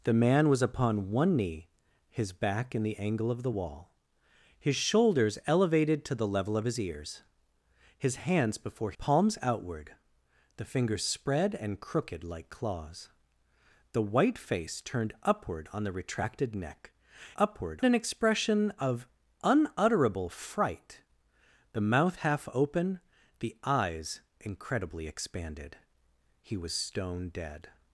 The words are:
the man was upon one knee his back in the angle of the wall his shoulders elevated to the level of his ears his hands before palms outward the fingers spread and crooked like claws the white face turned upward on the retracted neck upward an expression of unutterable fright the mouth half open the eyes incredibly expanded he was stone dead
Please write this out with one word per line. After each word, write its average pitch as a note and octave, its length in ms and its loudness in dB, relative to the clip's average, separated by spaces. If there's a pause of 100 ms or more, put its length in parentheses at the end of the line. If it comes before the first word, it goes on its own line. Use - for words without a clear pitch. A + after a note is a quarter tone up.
the A#2+ 100 2
man B2+ 360 6
was C3 140 4
upon A2 480 0
one D#3+ 240 2
knee E2+ 340 -2 (400)
his G#2 220 -4
back G#2+ 420 -2
in A2+ 80 -2
the G#2+ 160 -2
angle A2 320 -2
of B2 140 -4
the B2+ 80 -2
wall F2 420 -6 (680)
his C#3 180 0
shoulders F3 720 4
elevated D#3 600 4
to - 80 -4
the A2 140 -2
level G2+ 280 0
of G#2+ 80 0
his A#2+ 160 -2
ears D#2 420 -8 (760)
his B2+ 180 -2
hands C3+ 400 2
before G#2 420 -6
palms F#3 440 4
outward F2+ 500 -4 (640)
the A2+ 80 -8
fingers A2 420 0
spread F3 480 0
and G2+ 260 -4
crooked F2 440 -6
like E2 260 -10
claws E2+ 600 -8 (800)
the A#2 100 2
white B2+ 380 2
face E2+ 420 -6
turned A2+ 400 -4
upward E2 500 -2
on G#2 120 -4
the G2 80 -2
retracted G#2 640 -4
neck E2+ 360 -10 (440)
upward F2+ 480 -2
an A#3+ 120 6
expression G#3+ 840 0
of B2 280 -2 (380)
unutterable F3 880 4
fright - 720 -6 (720)
the A2+ 80 -2
mouth C3+ 380 4
half D3 340 0
open F3 480 0 (380)
the A#2 140 -6 (120)
eyes F2+ 560 -2 (180)
incredibly F2+ 680 -6
expanded D2+ 680 -10 (680)
he - 140 -8
was E2+ 180 -6
stone F2+ 540 -4
dead D#2 400 -10 (260)